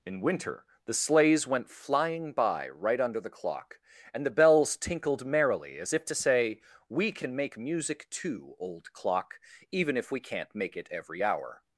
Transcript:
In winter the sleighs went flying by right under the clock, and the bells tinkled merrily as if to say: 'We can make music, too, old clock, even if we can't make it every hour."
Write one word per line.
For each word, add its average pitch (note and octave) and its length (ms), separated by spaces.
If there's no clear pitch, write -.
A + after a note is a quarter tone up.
In F#2+ 160
winter F2+ 460
the A2+ 100
sleighs D#3 500
went B2+ 240
flying D#3+ 640
by F2 340
right F#2 320
under A#2 220
the G2 80
clock, - 500
and C#3+ 100
the B2 120
bells D#3 380
tinkled C#3+ 500
merrily A2+ 520
as E2+ 160
if D#3 120
to D#3 100
say: A#2+ 440
'We F#3 220
can B2+ 240
make C#3 200
music, D3+ 540
too, F#2 480
old F2 360
clock, - 420
even D#3+ 240
if A#2+ 160
we C3+ 80
can't - 360
make G2 200
it E2+ 140
every F2 340
hour." D2+ 420